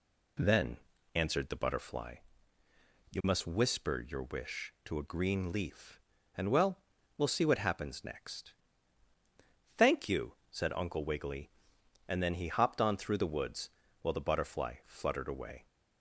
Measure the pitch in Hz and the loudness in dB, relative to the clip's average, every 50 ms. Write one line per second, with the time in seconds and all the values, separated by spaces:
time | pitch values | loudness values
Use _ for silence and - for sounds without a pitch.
0 | _ _ _ _ _ _ _ - 90 92 107 - 76 58 60 - - _ _ _ | _ _ _ _ _ _ _ 2 4 4 6 4 4 0 -4 -8 -14 _ _ _
1 | _ _ _ 82 80 80 - 71 67 - - - - 62 - - - - - 62 | _ _ _ 0 0 2 0 -2 -2 -2 -4 -2 -2 -2 -2 -2 -6 -6 -8 -8
2 | 57 60 58 - - - - - _ _ _ _ _ _ _ _ _ _ _ _ | -8 -8 -14 -16 -20 -20 -20 -20 _ _ _ _ _ _ _ _ _ _ _ _
3 | _ - - 95 92 95 90 - - 87 82 101 123 127 - - - 80 71 62 | _ -8 -6 0 2 2 2 2 0 -2 2 4 4 4 2 -2 -2 -2 -2 -2
4 | 58 64 71 67 65 65 71 65 65 - - - - - _ _ _ - 82 76 | -4 -4 -6 -6 -4 -4 -6 -8 -6 -6 -8 -8 -10 -10 _ _ _ -4 -4 -4
5 | 71 - - 82 90 95 98 95 92 87 90 104 92 71 - - - - - - | -4 -4 -2 0 2 2 2 0 0 -2 -2 -2 -4 -4 -8 -14 -20 -20 -20 -20
6 | _ _ _ _ _ _ _ - 92 101 120 151 185 196 185 _ _ _ _ _ | _ _ _ _ _ _ _ -4 -2 2 2 4 2 2 0 _ _ _ _ _
7 | _ _ _ - 147 139 - - 170 151 139 - 98 92 85 - 80 69 65 - | _ _ _ -2 0 0 2 2 4 4 4 4 2 0 0 0 -4 -8 -8 -10
8 | - - - - _ - - - - - _ _ _ _ _ _ _ _ _ _ | -10 -12 -12 -12 _ -14 -14 -14 -14 -18 _ _ _ _ _ _ _ _ _ _
9 | _ _ _ _ _ _ _ - _ _ _ _ _ _ _ - 233 262 320 - | _ _ _ _ _ _ _ -20 _ _ _ _ _ _ _ 6 6 6 6 4
10 | - - 98 78 58 60 - _ _ _ - - 82 80 - - 90 85 - 80 | 0 0 0 0 0 -4 -10 _ _ _ -6 -2 -2 -2 0 0 -2 0 -2 -2
11 | 76 78 76 73 - 71 69 69 71 - _ _ _ _ _ _ _ _ _ _ | 0 0 -2 -2 -2 -6 -6 -6 -8 -12 _ _ _ _ _ _ _ _ _ _
12 | _ - 92 90 90 87 87 87 87 80 - - 117 - - - 117 107 104 - | _ -4 -2 0 0 0 0 -2 -4 -2 4 4 4 4 4 2 2 2 2 -2
13 | - - 107 95 101 82 76 73 67 62 - - - - _ _ _ _ _ _ | -2 -2 0 0 0 0 0 -2 -2 -2 -4 -10 -12 -12 _ _ _ _ _ _
14 | - 82 78 78 71 80 78 76 76 - - 78 67 60 62 - _ - - - | -2 -2 -2 0 2 2 2 2 0 -2 -2 -4 -4 -4 -6 -12 _ -20 -16 -4
15 | - 71 71 71 67 76 69 65 58 57 57 - - _ _ _ _ _ _ _ | -2 -2 -2 -2 -4 -6 -6 -8 -8 -12 -12 -16 -20 _ _ _ _ _ _ _